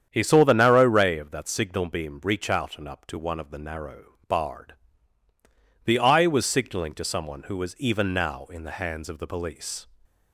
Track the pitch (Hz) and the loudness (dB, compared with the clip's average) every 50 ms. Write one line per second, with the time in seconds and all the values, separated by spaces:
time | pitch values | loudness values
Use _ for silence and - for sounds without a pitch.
0 | _ _ _ 120 104 - 160 156 151 139 120 110 117 123 123 127 131 127 107 104 | _ _ _ -2 2 6 6 8 8 8 6 6 8 8 8 8 6 6 6 4
1 | 98 92 82 78 76 73 78 76 - - - - 113 92 - 98 90 85 - 85 | 4 4 2 -2 -8 -10 -12 -12 -10 -8 -4 -4 -4 -2 -2 -4 -4 -2 -4 -6
2 | 80 76 71 71 - 95 107 101 - - 101 87 73 - - - 76 71 67 _ | -6 -8 -10 -6 -2 -2 -2 -2 -2 -2 -2 -2 -2 -6 -12 -14 -14 -14 -14 _
3 | _ - - 85 80 82 82 82 78 71 73 73 76 78 80 80 76 69 - - | _ -12 -12 -8 -6 -6 -6 -6 -8 -12 -12 -12 -12 -10 -10 -10 -12 -12 -14 -18
4 | - _ _ _ _ _ 92 85 78 69 62 62 - - - _ _ _ _ _ | -20 _ _ _ _ _ -2 -2 -2 -4 -8 -14 -20 -20 -20 _ _ _ _ _
5 | _ _ _ _ _ _ _ _ _ _ _ _ _ _ _ _ _ - 117 120 | _ _ _ _ _ _ _ _ _ _ _ _ _ _ _ _ _ 0 0 4
6 | 120 123 147 160 175 175 151 123 107 - - 139 120 - - 95 82 78 - - | 4 4 6 6 4 2 2 0 0 0 -2 -2 -2 -2 -6 -6 -6 -6 -8 -8
7 | 85 - - 92 82 76 71 69 - - 104 90 92 90 - _ 139 123 107 101 | -8 -6 -4 -6 -6 -6 -12 -12 -10 -10 -6 -6 -6 -8 -8 _ -2 -2 0 0
8 | 101 95 92 92 87 78 71 67 71 - 87 82 80 78 - - 90 85 80 80 | -2 -2 0 -2 -2 -2 -4 -10 -16 -14 -14 -14 -12 -12 -10 -8 -8 -8 -8 -8
9 | 78 - 80 76 82 80 - 87 85 82 76 _ - - - - - _ _ _ | -10 -12 -10 -10 -10 -8 -8 -6 -6 -8 -10 _ -12 -12 -12 -12 -14 _ _ _
10 | _ _ _ _ _ _ | _ _ _ _ _ _